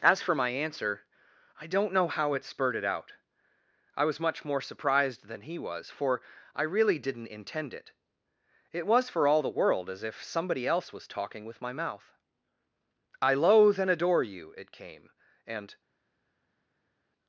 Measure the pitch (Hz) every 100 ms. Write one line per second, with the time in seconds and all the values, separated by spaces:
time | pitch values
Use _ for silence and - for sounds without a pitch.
0 | 160 185 - 151 123 127 156 - 107 101
1 | _ _ _ _ _ - 165 190 202 190
2 | 170 165 147 147 - - 131 110 98 87
3 | - - _ _ _ _ _ _ _ -
4 | 156 147 165 156 151 139 - 127 147 139
5 | 139 120 98 110 120 170 101 85 82 -
6 | 139 123 - - - - 156 196 220 156
7 | 131 120 113 107 101 156 143 90 - _
8 | _ _ _ _ _ _ _ 170 175 233
9 | 254 170 143 156 135 110 196 104 90 95
10 | 110 - - 165 180 147 123 170 - 98
11 | - - 101 110 110 113 123 135 165 104
12 | _ _ _ _ _ _ _ _ _ _
13 | _ - 135 135 165 220 214 196 190 170
14 | 175 170 117 95 78 85 98 - 92 76
15 | - _ _ _ - 113 101 - _ _
16 | _ _ _ _ _ _ _ _ _ _
17 | _ _